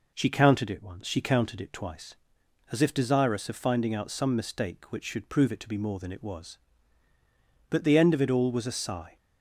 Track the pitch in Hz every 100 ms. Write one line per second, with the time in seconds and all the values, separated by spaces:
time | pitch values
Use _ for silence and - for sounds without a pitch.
0 | _ - 135 - 143 131 107 98 101 90
1 | - - - 127 110 90 95 - 92 80
2 | - - _ _ _ _ _ 113 147 -
3 | 120 139 131 104 - - 127 120 113 107
4 | - - 135 120 - - 98 92 - -
5 | - 117 - 147 131 110 110 104 107 95
6 | 92 92 107 85 85 - _ _ _ _
7 | _ _ _ _ _ _ _ 156 151 151
8 | 170 151 135 127 123 120 117 - - 92
9 | 82 _ _ _